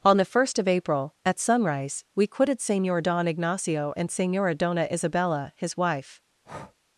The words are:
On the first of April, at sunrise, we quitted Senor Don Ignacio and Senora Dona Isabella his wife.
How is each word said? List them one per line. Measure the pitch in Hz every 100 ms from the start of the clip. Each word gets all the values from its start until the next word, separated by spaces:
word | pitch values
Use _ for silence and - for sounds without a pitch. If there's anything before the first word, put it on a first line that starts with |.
On | 196 196
the |
first | 185 240 262 -
of | 185
April, | 180 - 147 135 _
at | 185 180
sunrise, | - 240 196 139 139 - _
we | -
quitted | 202 - 269 254
Senor | - 196 190 175
Don | 160 175 170
Ignacio | 160 170 190 - 151 147 -
and | 170
Senora | - 185 190 190
Dona | 165 175 175 156
Isabella | 170 170 175 180 151 135 _
his | 175 -
wife. | 180 143 - - _ _ - - - _ _